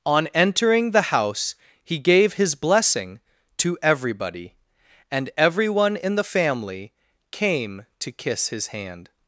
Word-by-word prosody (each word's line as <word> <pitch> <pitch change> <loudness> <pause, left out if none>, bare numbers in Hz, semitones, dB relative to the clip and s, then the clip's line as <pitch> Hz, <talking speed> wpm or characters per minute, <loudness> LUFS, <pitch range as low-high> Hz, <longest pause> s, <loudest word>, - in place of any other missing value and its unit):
On 155 +2 +2
entering 225 +7 +3
the 215 -2 +4
house 105 - -1 0.3
he 165 -2 -5
gave 180 +6 +5
his 195 -6 +1
blessing 150 - +2 0.4
to 175 0 0
everybody, 120 - -2 0.5
and 135 -1 -4
everyone 205 +5 +2
in 190 +1 -4
the 205 - 0
family 115 - -3 0.4
came 120 - -3
to - - -6
kiss - - -3
his 110 -2 -5
hand. 90 -5 -12
155 Hz, 130 wpm, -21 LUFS, -, 0.5 s, gave